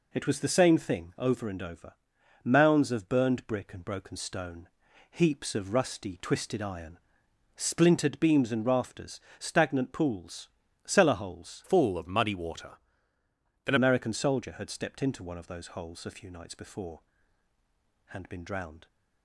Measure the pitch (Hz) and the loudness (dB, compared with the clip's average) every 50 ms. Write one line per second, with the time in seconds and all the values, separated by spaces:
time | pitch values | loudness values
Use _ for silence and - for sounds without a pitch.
0 | _ _ _ 131 - 147 131 - - 139 - - 180 175 165 156 - - 131 90 | _ _ _ -4 -2 -2 -2 -2 -2 0 4 6 6 6 6 4 2 -2 -4 -4
1 | 82 85 - - 123 127 123 - 117 107 95 90 95 85 85 - - - _ _ | -4 -12 -10 -4 0 0 0 0 -2 -6 -6 -6 -8 -10 -10 -12 -16 -20 _ _
2 | _ _ _ _ _ _ _ _ _ 120 127 139 156 156 156 151 139 110 123 113 | _ _ _ _ _ _ _ _ _ 4 6 8 8 8 6 6 4 2 -2 -6
3 | 92 _ 131 127 131 131 127 113 - - 113 101 90 - - 95 87 - 101 95 | -4 _ 0 2 4 2 0 -2 -2 -6 -6 -6 -6 -10 -14 -12 -8 -8 -8 -8
4 | - - 92 - - - - 98 90 87 85 85 87 _ _ _ _ _ _ - | -8 -12 -12 -12 -10 -8 -8 -8 -8 -8 -12 -14 -18 _ _ _ _ _ _ -20
5 | _ _ _ - 170 165 139 _ - - - 113 95 95 104 131 127 - - - | _ _ _ 2 2 2 2 _ -8 -6 -6 -6 -4 0 0 0 0 0 -8 -10
6 | - 101 87 - - - 143 131 - - - 104 104 101 92 85 85 80 85 _ | -10 -12 -12 -10 -4 -4 -2 -2 -2 -6 -6 -6 -6 -6 -8 -8 -12 -16 -18 _
7 | _ _ _ _ _ _ _ _ _ _ _ - - - - - 170 175 170 - | _ _ _ _ _ _ _ _ _ _ _ -6 -6 -6 2 4 6 6 6 4
8 | - 143 113 - - 160 156 143 127 104 117 113 107 127 127 127 120 - - - | 2 -2 0 2 2 4 6 4 4 2 -2 -2 0 2 0 0 0 -4 -12 -18
9 | 87 - - - _ - - _ - - - 175 160 143 143 131 127 - - - | -16 -16 -18 -20 _ -20 -18 _ -14 0 2 2 2 4 2 -2 -2 -2 -2 0
10 | 165 143 110 90 85 - - - - _ _ _ _ _ _ _ _ - - 202 | 0 0 0 -4 -10 -14 -16 -16 -16 _ _ _ _ _ _ _ _ 2 4 6
11 | 185 151 123 87 104 92 85 87 87 - - - - - 185 185 143 107 90 82 | 6 6 4 0 -4 -10 -10 -14 -16 -18 -20 -20 -2 2 4 4 4 4 0 -4
12 | 78 90 92 110 113 107 101 90 85 82 78 - - 69 - _ _ _ _ _ | -6 -2 0 0 0 0 -2 -4 -6 -8 -8 -10 -14 -16 -20 _ _ _ _ _
13 | _ _ _ _ _ _ _ _ _ _ _ _ _ - 131 135 127 131 127 123 | _ _ _ _ _ _ _ _ _ _ _ _ _ 0 2 4 4 4 4 2
14 | - 117 104 - - 143 139 123 - - 87 - 101 - - - 113 98 _ - | 0 -4 -4 0 0 0 0 0 -4 -8 -10 -12 -10 -10 -8 -8 -8 -8 _ -4
15 | 139 135 123 - 92 87 87 87 85 - 90 87 85 - - - 85 82 87 - | -4 -4 -4 -6 -10 -12 -12 -12 -12 -12 -12 -12 -12 -12 -12 -12 -12 -12 -14 -12
16 | - 104 87 - - 95 87 85 85 85 - - 104 - - 113 95 85 80 - | -14 -14 -14 -14 -18 -16 -16 -16 -16 -16 -16 -16 -16 -14 -10 -10 -10 -10 -12 -16
17 | _ _ _ _ _ _ _ _ _ _ _ _ _ _ _ _ _ _ _ _ | _ _ _ _ _ _ _ _ _ _ _ _ _ _ _ _ _ _ _ _
18 | _ _ - 101 90 - 101 90 85 - 104 95 90 78 78 80 - _ _ _ | _ _ -12 -12 -10 -10 -12 -12 -8 -6 -6 -6 -6 -8 -14 -20 -20 _ _ _
19 | _ _ _ _ | _ _ _ _